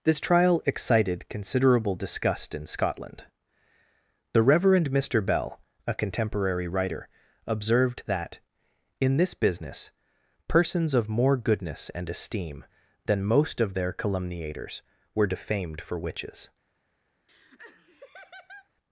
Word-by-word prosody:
This 160 -1 +5
trial 175 +1 +4
excited 110 -9 +2
considerable 120 0 +3
disgust 90 - -1
in 75 - -8
Scotland. - - -4 1.1
The 115 - +6
Reverend 170 +4 +5
Mister 135 -4 +2
Bell, 95 - -2 0.3
a - - -1
contemporary 100 -4 -2
writer, 95 +2 -3 0.4
observed 115 +3 +1
that, 95 -5 -4 0.6
in 135 0 +2
this 180 +3 +2
business, 90 - -2 0.6
"persons 165 -3 +3
of 115 -4 +2
more 125 +5 +3
goodness 105 - -2
and - - -7
esteem 75 -6 -3 0.4
than 100 -2 +1
most 120 +6 +2
of 100 -4 0
their 90 -1 -2
calumniators 90 -6 -5 0.3
were 105 -1 +3
defamed 95 -4 -4
for 85 - -6
witches." 400 - -7
110 Hz, 110 wpm, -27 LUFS, 95-135 Hz, 1.1 s, The